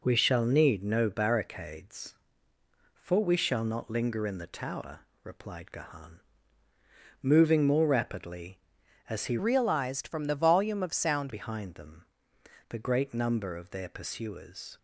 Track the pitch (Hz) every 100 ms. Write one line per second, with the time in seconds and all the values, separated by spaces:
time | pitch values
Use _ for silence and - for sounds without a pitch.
0 | 127 120 - 123 117 139 151 98 101 113
1 | 113 101 107 117 - - 82 78 90 -
2 | - _ _ _ _ _ _ _ _ _
3 | - 190 180 175 - 117 113 113 - 113
4 | 120 110 107 95 85 - 131 175 69 76
5 | _ _ - - 107 87 82 - 80 82
6 | 80 82 _ _ _ _ _ _ _ -
7 | - _ 131 156 160 156 143 147 156 127
8 | 110 95 90 90 87 - _ _ _ _
9 | - 110 - 120 208 262 233 156 127 139
10 | - 160 147 143 160 175 214 208 180 -
11 | 165 147 139 110 - 110 98 85 78 78
12 | _ _ _ _ - - _ 113 120 127
13 | 139 117 120 117 98 85 87 95 92 -
14 | 95 - 110 85 82 92 - -